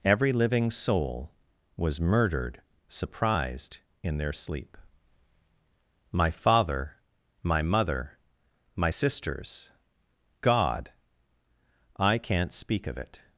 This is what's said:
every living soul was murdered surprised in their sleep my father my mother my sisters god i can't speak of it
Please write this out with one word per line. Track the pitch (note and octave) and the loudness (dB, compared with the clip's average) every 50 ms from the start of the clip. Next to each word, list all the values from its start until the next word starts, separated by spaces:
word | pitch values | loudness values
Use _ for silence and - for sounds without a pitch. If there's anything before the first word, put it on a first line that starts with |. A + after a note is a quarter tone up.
| - | 6
every | G2 G2+ G#2+ C#3 C#3 B2+ | 4 4 4 4 2 4
living | A#2+ A#2 A2+ B2 A#2+ A#2 A#2 | 2 2 4 4 2 2 2
soul | A2 - - - G#2+ F2+ D2 C2 B1 B1 C#2 - _ _ _ _ _ _ _ _ _ | 0 -2 0 2 2 2 2 0 -4 -6 -10 -12 _ _ _ _ _ _ _ _ _
was | - E2+ D#2+ C#2+ D#2 | -2 0 0 0 2
murdered | E2 E2+ G#2 A#2+ A#2 F#2+ D#2+ C2 B1 A#1+ - - _ _ _ _ _ _ | 2 2 4 4 2 2 0 -2 -4 -6 -10 -14 _ _ _ _ _ _
surprised | - - - - - - A2+ A2 A2 E2+ C2+ B1+ B1+ C2+ - - - - _ _ _ _ - | -6 -6 -6 -6 -4 -2 0 0 0 0 -2 -4 -6 -10 -12 -14 -16 -18 _ _ _ _ -6
in | E2+ D2+ | -4 -2
their | D2+ D2 D2 C#2+ | -2 -2 -4 -4
sleep | - - - D#2+ C#2 - - - - - - _ _ _ _ _ _ _ _ _ _ _ _ _ _ _ _ _ _ _ _ _ _ _ _ | -6 -8 -6 -8 -8 -8 -12 -20 -20 -20 -20 _ _ _ _ _ _ _ _ _ _ _ _ _ _ _ _ _ _ _ _ _ _ _ _
my | - F2 E2 E2 | 0 0 2 0
father | - - - A2+ A2+ A#2 G#2 D#2 C#2 C2+ C2+ C#2+ - _ _ _ _ _ _ _ _ _ - | 0 0 2 4 4 4 2 0 -2 -4 -6 -8 -12 _ _ _ _ _ _ _ _ _ -2
my | F2 E2 D#2 | -2 0 0
mother | D#2 E2 F#2+ A2 G#2+ D#2+ C#2 B1+ C2+ - - _ _ _ _ _ _ _ _ _ _ _ _ | 0 0 0 0 0 0 -2 -4 -6 -8 -14 _ _ _ _ _ _ _ _ _ _ _ _
my | - E2+ E2 | -2 0 2
sisters | D#2+ - C#3+ C#3 - - - - C#2 - - - - - - - _ _ _ _ _ _ _ _ _ _ _ _ _ _ | 2 2 2 2 0 -2 -2 -6 -8 -6 -8 -10 -10 -10 -10 -12 _ _ _ _ _ _ _ _ _ _ _ _ _ _
god | - B2 A#2+ A#2+ G2 C2 A#1 - - - _ _ _ _ _ _ _ _ _ _ _ _ _ _ _ _ _ _ _ _ _ | 2 2 4 4 2 0 0 -4 -8 -14 _ _ _ _ _ _ _ _ _ _ _ _ _ _ _ _ _ _ _ _ _
i | - G2 G2+ A2 A#2 | 0 2 2 2 0
can't | - - G2+ F2 F2+ E2 | 0 0 0 0 0 0
speak | - - - - A2+ G2 - | -2 -6 -2 -2 -4 -4 -2
of | - B1 | -6 -8
it | A#1+ - _ - - - _ _ | -8 -10 _ -14 -20 -20 _ _